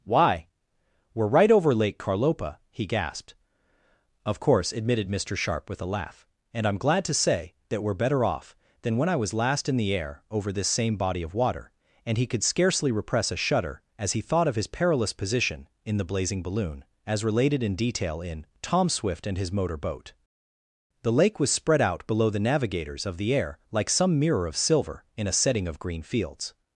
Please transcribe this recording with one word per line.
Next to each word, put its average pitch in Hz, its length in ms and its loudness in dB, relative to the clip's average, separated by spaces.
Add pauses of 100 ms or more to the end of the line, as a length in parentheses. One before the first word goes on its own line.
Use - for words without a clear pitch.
"Why! 107 440 2 (640)
We're 110 140 0
right 170 240 6
over 165 240 6
Lake 107 240 2
Carlopa!" 101 580 -2 (140)
he 107 160 -4
gasped. - 480 -4 (880)
"Of 107 140 -2
course," 110 340 2
admitted 110 340 0
Mister 98 280 -4
Sharp 80 340 -4
with 95 100 -6
a 90 60 -6
laugh. 95 400 -6 (300)
"And 113 100 -2
I'm 101 140 2
glad 165 260 2
to 156 80 -4
say 90 400 0 (160)
that 104 140 -2
we're 104 100 0
better 120 320 2
off 85 300 -4 (260)
than 113 160 0
when 151 120 2
I 185 60 2
was 107 160 0
last 123 380 0
in 131 80 2
the 101 160 2
air 78 380 -4
over 104 200 -2
this 95 160 -2
same 113 300 0
body 92 240 0
of 82 140 -8
water," 104 360 -2 (320)
and 110 140 -2
he 123 80 2
could 113 180 -4
scarcely 175 480 2
repress 107 400 0
a 90 40 -4
shudder 82 480 -2 (160)
as 104 140 -2
he 110 80 -2
thought 165 260 2
of 127 80 0
his 107 100 0
perilous 151 480 0
position 95 560 -2 (160)
in 107 120 0
the 98 80 0
blazing 95 360 -2
balloon, 87 420 -4 (220)
as 107 180 -2
related 123 380 2
in 101 140 0
detail 90 460 -2
in 82 260 -8 (160)
"Tom 180 260 2
Swift - 380 -2
and 95 100 -2
His 92 140 -2
Motor 90 260 -2
Boat." 73 360 -8 (920)
The 117 80 0
lake 170 280 2
was 143 120 2
spread - 280 2
out 95 280 0
below 110 240 2
the 101 160 0
navigators 92 580 -2
of 92 120 -6
the 107 180 -2
air 82 240 -2 (120)
like 107 200 0
some 180 260 4
mirror 139 300 2
of - 100 -6
silver - 480 0 (100)
in 104 120 -2
a 92 60 0
setting 110 340 0
of 78 100 -6
green 85 240 -6
fields. 80 540 -4 (200)